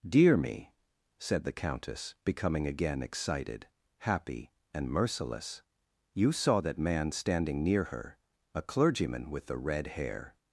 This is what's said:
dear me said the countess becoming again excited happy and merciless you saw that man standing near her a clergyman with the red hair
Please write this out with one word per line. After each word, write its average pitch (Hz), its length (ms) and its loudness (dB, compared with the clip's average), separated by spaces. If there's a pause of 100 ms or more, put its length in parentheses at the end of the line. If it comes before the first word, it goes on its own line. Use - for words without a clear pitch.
dear 143 280 8
me 64 380 -2 (460)
said 87 240 0
the 69 80 -4
countess - 640 -6 (100)
becoming 80 400 0
again 71 380 -2
excited 60 640 -6 (320)
happy 73 520 -4 (220)
and 71 160 -4
merciless 69 720 -2 (520)
you 107 180 4
saw 131 300 4
that 80 180 -4
man 78 320 2
standing 78 520 0
near 95 200 4
her - 340 -8 (380)
a 80 60 -2
clergyman 78 680 0
with 73 180 -8
the 64 100 -4
red 73 300 -2
hair 58 480 -8 (180)